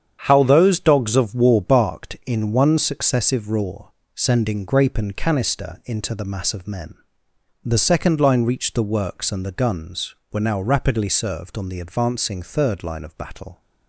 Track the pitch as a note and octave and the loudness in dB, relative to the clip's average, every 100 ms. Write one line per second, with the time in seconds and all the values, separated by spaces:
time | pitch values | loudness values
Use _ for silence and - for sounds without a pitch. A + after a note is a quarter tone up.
0 | _ _ - C#3+ B2+ D3 F#3+ F3 - C#3+ | _ _ 4 4 6 6 6 4 4 4
1 | A2 A#2+ A2 A#2+ B2 A2+ F2+ C3 G2+ - | 4 0 0 2 4 4 4 2 2 -4
2 | - - - A2+ G#2+ A2+ D3 D#3+ - - | -14 -12 -4 -2 0 2 4 2 -2 -4
3 | - C3 - B2+ G#2 G#2+ G2 F2 - _ | -2 -2 0 -2 -2 -2 -2 -8 -18 _
4 | _ - - A#2+ G#2+ G#2 F#2+ C3+ C#3 - | _ -6 0 2 0 -4 0 2 2 0
5 | G#2 - - D3 A2+ - E2+ E2 - G#2+ | -4 -2 0 0 -2 -6 -10 -12 -8 -6
6 | - G#2+ G2 F#2+ - G2+ G2 G2 D#2+ - | -6 -6 -6 -4 -6 -8 -8 -10 -10 -16
7 | _ _ _ _ _ _ A#2+ A2+ - F3 | _ _ _ _ _ _ -2 0 2 2
8 | F3+ D#3 C#3+ B2+ A#2 C3 - - G#2 G#2+ | 2 2 2 4 0 -2 -4 -2 -2 -2
9 | F#2 - - G2 F#2+ F#2 B2 F2+ D#2+ F#2 | -4 -6 -8 -6 -6 -2 -2 -2 -8 -10
10 | - - _ G#2 A2 G2+ G2 C3+ - A2+ | -12 -14 _ -4 -2 -2 0 0 0 0
11 | G2+ - G#2 E2 F2 - F#2+ F2+ F2 - | -2 -2 -4 -6 -8 -8 -8 -8 -6 -2
12 | A#2+ B2 - F#2+ E2+ - C#3 F#2 E2 D#2+ | -2 -2 -6 -6 -6 -2 -2 -2 -6 -8
13 | D#2 - E2 - - - _ _ | -12 -12 -12 -12 -16 -18 _ _